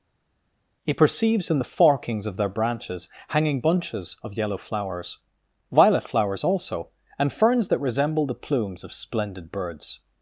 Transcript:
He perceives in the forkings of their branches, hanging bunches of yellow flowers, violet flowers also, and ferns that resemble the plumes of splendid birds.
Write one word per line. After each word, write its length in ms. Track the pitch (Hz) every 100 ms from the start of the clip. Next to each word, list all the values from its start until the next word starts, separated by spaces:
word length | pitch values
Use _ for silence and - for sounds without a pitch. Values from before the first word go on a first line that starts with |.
| _ _ _ _ _ _ _ _
He 120 | -
perceives 560 | 143 151 - 220 220 -
in 100 | 151
the 60 |
forkings 640 | - - 170 139 - 110 101
of 100 | 95
their 120 | 101
branches, 600 | 98 117 117 - 113 - - -
hanging 320 | 151 156 139
bunches 560 | 156 180 - 104 92 -
of 160 | 107 104
yellow 200 | 107 98
flowers, 600 | - 107 98 90 87 - _ _ _ _ _
violet 360 | 139 202 151 -
flowers 360 | 117 104 98
also, 460 | 165 190 - 85 80 _ _ -
and 140 | 143
ferns 360 | - 226 247 214
that 120 | 139
resemble 460 | 135 117 151 156 143
the 80 |
plumes 500 | 120 - 135 101 90
of 80 | 90
splendid 580 | - - 113 104 92 82
birds. 500 | 101 87 80 - - _ _